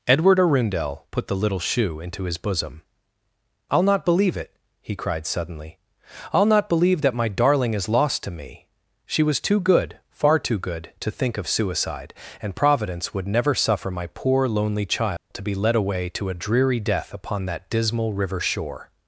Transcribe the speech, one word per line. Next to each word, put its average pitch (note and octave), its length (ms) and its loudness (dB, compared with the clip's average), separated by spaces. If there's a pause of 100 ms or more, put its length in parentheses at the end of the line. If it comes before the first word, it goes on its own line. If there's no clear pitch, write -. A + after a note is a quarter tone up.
Edward E3+ 320 6
Arundel G#2 720 2
put - 160 -4
the G2+ 80 0
little G2 240 0
shoe F2 400 -2
into F2 240 -8
his F2 160 -4
bosom. D#2+ 420 -4 (880)
"I'll D3+ 140 2
not G3 200 2
believe F3+ 320 2
it," E2+ 140 -8 (320)
he G#2+ 140 -6
cried E2 320 -4
suddenly; D#2+ 500 -6 (560)
"I'll F#3+ 140 4
not G#3+ 220 4
believe F3 320 4
that C3+ 120 4
my A#2 140 0
darling A#2+ 480 2
is G2 120 -2
lost C3 360 0
to - 80 -6
me. D2 340 -12 (400)
She - 180 0
was D3+ 180 2
too G#3 180 2
good, E3 400 2 (100)
far D3+ 300 2
too A2+ 180 -2
good, E2+ 340 -6 (100)
to G#2+ 100 -2
think B2 260 -2
of F#2+ 120 -6
suicide; E2 680 -2 (260)
and G2+ 140 -6
Providence A2 580 0
would F#2 140 -2
never A#2+ 280 0
suffer G2+ 360 0
my F2 160 -6
poor C3 400 0
lonely G#2+ 380 0
child - 500 -4
to - 80 -10
be G2+ 100 -2
led G#2 220 2
away F#2+ 360 0
to G2 180 -6
a F#2 60 -4
dreary A#2+ 440 0
death G2+ 340 -2
upon F#2+ 340 -4
that F2 220 -6
dismal A2+ 440 0
river F#2+ 260 -2
shore. D2+ 520 -6 (180)